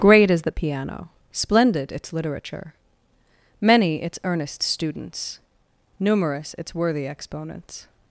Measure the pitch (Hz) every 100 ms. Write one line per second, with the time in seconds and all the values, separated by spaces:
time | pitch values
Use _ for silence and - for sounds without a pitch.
0 | 196 214 202 170 - - 156 139 139 -
1 | 165 _ _ - - 214 254 165 135 -
2 | - 160 160 143 - - 160 _ _ _
3 | _ _ _ _ _ _ 208 233 185 156
4 | 170 - 185 175 147 - - - 160 156
5 | 180 - - - _ _ _ _ _ _
6 | 196 214 165 143 156 - 170 165 170 151
7 | 135 143 - 151 156 165 - - - _
8 | _